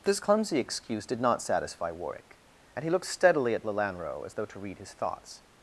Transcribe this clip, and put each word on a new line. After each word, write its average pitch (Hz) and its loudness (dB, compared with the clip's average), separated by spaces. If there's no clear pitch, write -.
This 202 2
clumsy 208 4
excuse - -4
did 120 -4
not 120 4
satisfy 85 -2
Warwick, - -10
and 156 -6
he 160 -2
looked 180 0
steadily 147 4
at 104 -2
Lelanro 92 -4
as - -14
though 107 -4
to - -14
read 95 -10
his 95 -14
thoughts. - -8